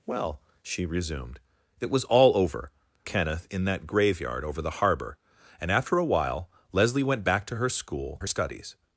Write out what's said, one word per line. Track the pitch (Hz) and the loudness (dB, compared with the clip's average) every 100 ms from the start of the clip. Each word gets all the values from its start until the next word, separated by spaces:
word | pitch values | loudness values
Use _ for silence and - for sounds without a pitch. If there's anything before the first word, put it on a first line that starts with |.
| - | -6
"Well," | - 85 - _ _ | -4 -4 -6 _ _
she | - - 87 | -10 -6 -2
resumed, | 87 80 73 62 65 _ _ _ _ | -2 -4 -6 -8 -16 _ _ _ _
"it | 120 | 0
was | 131 | 0
all | - 120 131 | 4 8 8
over | 104 92 - - _ _ _ | 8 2 0 -10 _ _ _
Kenneth | - 101 78 78 - | -4 -2 0 -4 -6
in | 95 95 | -2 -2
that | 92 80 | -2 0
graveyard | 101 104 87 62 62 73 | 4 4 2 -4 -6 -6
over | 76 | -6
the | 78 - | -6 0
harbor, | 101 71 57 - _ _ - - | 0 0 -4 -12 _ _ -20 -10
and | 85 | -2
after | 107 - 175 | -2 0 0
a | 165 | 2
while | 87 71 64 92 _ _ | 2 2 -4 -8 _ _
Leslie | 92 113 135 | 2 2 2
went | 131 113 92 | 0 0 0
back | 95 - | 0 -2
to | 110 | -4
her | 127 | -4
school | - - 71 67 71 | -4 -6 -6 -6 -8
her | |
studies. | - - 78 60 - - _ | -6 -4 -4 -6 -16 -20 _